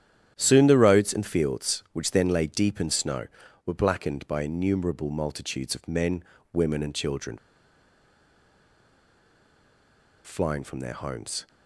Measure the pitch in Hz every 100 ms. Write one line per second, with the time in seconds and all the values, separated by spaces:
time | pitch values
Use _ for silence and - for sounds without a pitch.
0 | _ _ _ - - 135 139 135 110 101
1 | 104 - 104 87 73 64 - - _ 85
2 | 78 95 90 87 78 - 101 101 82 -
3 | 76 65 - - - _ - 85 98 87
4 | 78 71 - 76 73 85 92 98 87 76
5 | 76 73 76 - 73 67 64 - - 85
6 | 87 90 - _ _ 85 80 76 73 -
7 | 80 69 - 57 _ _ _ _ _ _
8 | _ _ _ _ _ _ _ _ _ _
9 | _ _ _ _ _ _ _ _ _ _
10 | _ _ - - 82 73 65 67 62 60
11 | 73 62 - - - _